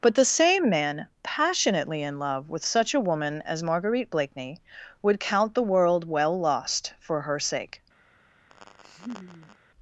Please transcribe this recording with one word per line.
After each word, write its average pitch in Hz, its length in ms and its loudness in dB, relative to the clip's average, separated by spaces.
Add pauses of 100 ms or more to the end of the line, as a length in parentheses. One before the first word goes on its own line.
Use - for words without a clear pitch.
But 226 140 4
the 262 100 6
same 349 420 4
man 147 420 0 (120)
passionately 190 800 0
in 143 160 -6
love 143 320 -4
with 160 160 -8
such 226 300 0
a 285 40 4
woman 151 440 -2
as 160 180 -6
Marguerite 175 480 -2
Blakeney 139 500 -4 (440)
would 208 160 2
count 214 340 0
the 247 80 2
world 180 480 2
well 156 300 2
lost - 600 -2
for 151 220 -4
her 147 180 -4
sake. - 440 -6 (2000)